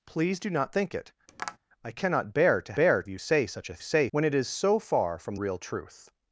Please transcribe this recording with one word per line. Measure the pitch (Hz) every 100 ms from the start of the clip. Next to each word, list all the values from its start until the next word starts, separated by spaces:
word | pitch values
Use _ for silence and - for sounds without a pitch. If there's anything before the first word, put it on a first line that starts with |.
| -
"Please | 160 170 190
do | 214
not | 165 135
think | 196 196
it. | 87 - _ - - - - _ _
I | 120
cannot | - 190 151 107
bear | 139 170 104
to | -
bear | 104 170 110 92
you | 95
say | - 156 110
such | 104 -
a | 87
say | - 156 135
when | 147
it | 156 139
is | 123
so | - 196 214
far | - 135 90 85
from | - 101
real | 101 90
truth." | - 107 - - - _ _